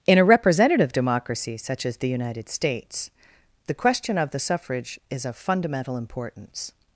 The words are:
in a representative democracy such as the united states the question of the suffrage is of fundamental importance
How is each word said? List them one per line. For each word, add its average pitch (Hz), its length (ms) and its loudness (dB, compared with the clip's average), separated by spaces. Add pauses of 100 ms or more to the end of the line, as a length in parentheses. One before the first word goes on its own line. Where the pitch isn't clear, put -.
in 185 100 8
a 185 80 8
representative 208 680 4
democracy 120 640 -2
such - 280 -8
as 123 120 -4
the 131 120 -4
united 120 400 -6
states - 600 -6 (560)
the 147 80 -2
question 240 420 0
of 156 140 -2
the 139 80 -6
suffrage 131 600 -6 (120)
is 131 140 -8
of 123 120 -6
fundamental 147 580 -4
importance - 800 -12 (220)